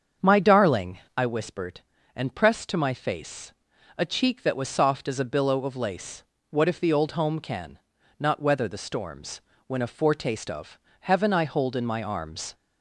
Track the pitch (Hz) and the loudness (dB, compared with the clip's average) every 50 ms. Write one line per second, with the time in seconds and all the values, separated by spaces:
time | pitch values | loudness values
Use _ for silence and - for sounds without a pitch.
0 | _ _ _ _ - 190 202 208 165 208 196 202 208 165 127 104 90 90 90 - | _ _ _ _ 4 6 6 6 8 8 8 8 8 6 4 2 -2 -6 -10 -14
1 | - _ _ - 127 120 113 113 110 - _ - 90 90 - - _ _ _ _ | -18 _ _ -2 -2 -2 -2 -4 -6 -6 _ -10 -10 -10 -10 -16 _ _ _ _
2 | _ _ _ - 127 131 _ - 214 214 226 - - - - 175 147 131 127 - | _ _ _ -6 -6 -6 _ 4 4 4 4 2 -6 -4 -2 -2 0 -2 -2 -4
3 | - 120 95 82 - - - - - - _ _ _ _ _ _ _ _ - - | -4 -6 -6 -6 -8 -14 -16 -16 -18 -18 _ _ _ _ _ _ _ _ -4 -4
4 | 175 - - - 262 254 240 - _ 165 - 131 135 - - - 151 135 139 - | -4 -4 -2 0 0 0 -2 0 _ -2 -2 -2 -6 -4 2 2 2 2 2 0
5 | - 139 131 131 135 120 143 143 139 139 135 135 127 139 127 127 120 104 92 85 | -6 -6 -4 -4 -4 -2 0 0 2 2 0 0 -2 -6 -4 -4 -6 -6 -6 -8
6 | - - - - _ _ _ _ _ _ - 147 156 180 165 - - 170 151 147 | -12 -16 -16 -18 _ _ _ _ _ _ 0 2 2 2 2 0 0 2 2 2
7 | 156 147 - 170 160 151 156 156 - - 120 92 85 73 71 - _ _ _ _ | 0 0 -2 -2 -2 -2 -2 -4 -6 -6 -8 -8 -8 -12 -16 -20 _ _ _ _
8 | _ _ _ _ 139 151 143 - 143 147 143 131 120 98 95 98 - - - 123 | _ _ _ _ -2 -2 -2 0 2 0 2 2 0 -4 -4 -10 -10 -6 -6 -6
9 | 98 82 73 71 - - - - _ _ _ _ _ _ 131 127 120 113 - - | -6 -8 -12 -14 -14 -16 -16 -16 _ _ _ _ _ _ -4 -4 -4 -4 -2 0
10 | 160 151 151 151 - 135 110 - - - 85 76 76 - - _ _ _ _ _ | 2 2 2 2 -2 -4 -4 -4 -6 -8 -8 -10 -10 -14 -20 _ _ _ _ _
11 | - - 185 185 202 214 196 170 160 131 - 156 131 131 120 127 120 120 110 113 | 0 0 2 2 2 2 2 0 0 0 0 -2 -2 0 -2 -2 -4 -2 -4 -4
12 | 107 101 104 87 80 78 80 - - - - _ _ _ _ _ | -4 -6 -6 -6 -8 -8 -10 -12 -12 -12 -14 _ _ _ _ _